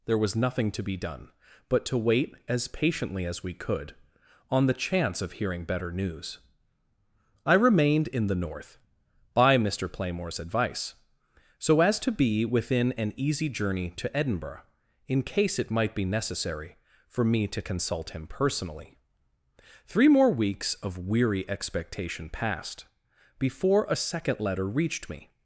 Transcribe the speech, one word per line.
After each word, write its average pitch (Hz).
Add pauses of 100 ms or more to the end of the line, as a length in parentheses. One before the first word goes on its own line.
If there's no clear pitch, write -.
There 113
was 104
nothing 113
to -
be 95
done 80 (360)
but -
to 131
wait 117 (160)
as 120
patiently 98
as 87
we 90
could, 78 (540)
on 135
the 131
chance 139
of 92
hearing 87
better 90
news. 85 (1040)
I 147
remained 160
in 117
the 98
North, 80 (560)
by 131
Mister 101
Playmore's 87
advice, 95 (640)
so 156
as 190
to 262
be 113
within 120
an 110
easy 147
journey 95
to -
Edinburgh 92 (460)
in 131
case -
it 113
might 110
be 101
necessary 90 (320)
for -
me 113
to 101
consult 87
him 80
personally. 78 (880)
Three 240
more 269
weeks 107
of 92
weary 107
expectation 87
passed - (540)
before 190
a -
second -
letter 95
reached 151
me. 73 (140)